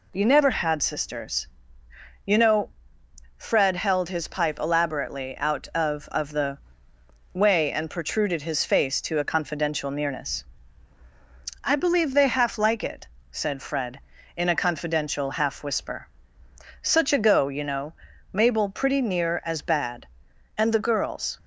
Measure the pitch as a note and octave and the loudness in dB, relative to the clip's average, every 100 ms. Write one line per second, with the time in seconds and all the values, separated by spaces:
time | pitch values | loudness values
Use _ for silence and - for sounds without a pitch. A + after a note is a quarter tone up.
0 | _ F#3+ G#3 D4 C#4 - E3+ D#3 - D3 | _ 0 4 6 4 2 0 0 -2 -4
1 | - A#2+ - - - - - - - - | -6 -8 -6 -6 -8 -20 -20 -20 -20 -20
2 | - - - G#3+ A3+ G#3+ F3+ - - - | -20 -14 0 4 6 4 0 -12 -20 -20
3 | - - - - - A3 G3 F3+ G#3 F#3 | -20 -20 -20 -18 0 4 4 2 0 0
4 | F3 F3+ - - E3 D3 E3 E3 E3+ D3+ | 0 -4 -6 -2 -2 0 2 2 2 0
5 | C3 C3+ C3 - D3+ D3 - E3+ D#3 D3+ | -4 -6 -8 -4 -2 -2 -2 -2 0 -2
6 | - D#3 D3 D3+ C#3 C#3 - - - - | -4 -4 -2 -2 -2 -4 -16 -20 -20 -20
7 | - - - F3+ G#3 F3+ D3 C#3 D#3+ F3+ | -20 -20 -12 2 4 4 2 -2 -4 -6
8 | D#3 A3 G#3 E3 D3+ D#3 - F#3+ C3+ - | -4 0 0 0 -2 -4 2 2 2 -4
9 | - D#3 C#3+ D#3+ D3+ D3 D3+ D3+ C#3 C#3+ | -2 -2 0 -2 -2 -2 -2 -2 -4 -2
10 | D3 B2+ C#3 - - - - - - - | -4 -4 -8 -10 -10 -20 -20 -20 -20 -20
11 | - - - - - - - C#4 E4+ F4 | -20 -20 -20 -18 -16 -8 -2 0 2 2
12 | D#4 C4 C#4 A3+ A#3+ - G#3+ A3+ D3+ - | 4 4 4 2 0 2 0 0 -4 -8
13 | - - - - D3+ C#3 - C#3+ B2 B2 | -16 -20 -16 -6 -4 -4 -4 -4 -4 -8
14 | - - - - F3 E3+ F3+ E3 E3+ D#3+ | -20 -20 -16 -4 -2 2 0 0 0 0
15 | D3+ - C3+ C3+ C#3+ - D3 - - B2+ | 0 -4 -4 0 -2 -2 -6 -6 -6 -10
16 | - - - - - - - - - D#4+ | -12 -20 -20 -20 -20 -20 -20 -10 0 2
17 | D#4 C4+ G#3+ F3+ C#3 C#3 D3 C#3 D3 - | 2 2 4 4 2 -2 -4 -4 -6 -12
18 | - - - - A#3 A3 G3+ - C4+ C#4 | -20 -20 -8 2 2 2 -2 0 0 2
19 | A#3+ F3+ E3+ E3+ - D#3+ - D#3 B2 B2 | 0 0 0 -2 -4 -6 0 0 -2 -8
20 | - - - _ _ - A3+ G#3+ A3 A3 | -16 -20 -20 _ _ 0 2 2 2 0
21 | C3+ - - - | -2 -4 -8 -8